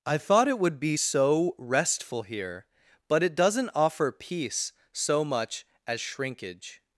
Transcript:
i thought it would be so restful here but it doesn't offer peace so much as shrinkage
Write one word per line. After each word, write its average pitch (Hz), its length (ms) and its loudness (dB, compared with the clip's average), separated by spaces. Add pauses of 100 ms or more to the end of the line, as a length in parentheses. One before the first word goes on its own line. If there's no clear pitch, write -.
i 147 120 0
thought 214 300 4
it 262 120 0
would 170 200 0
be 151 180 0
so 151 640 2
restful 127 640 -2
here 95 440 -8 (420)
but 156 140 4
it 175 120 0
doesn't 208 400 2
offer 151 380 2
peace - 600 -6 (200)
so 151 320 0
much 120 420 -4 (200)
as 117 140 -4
shrinkage 107 840 -10 (160)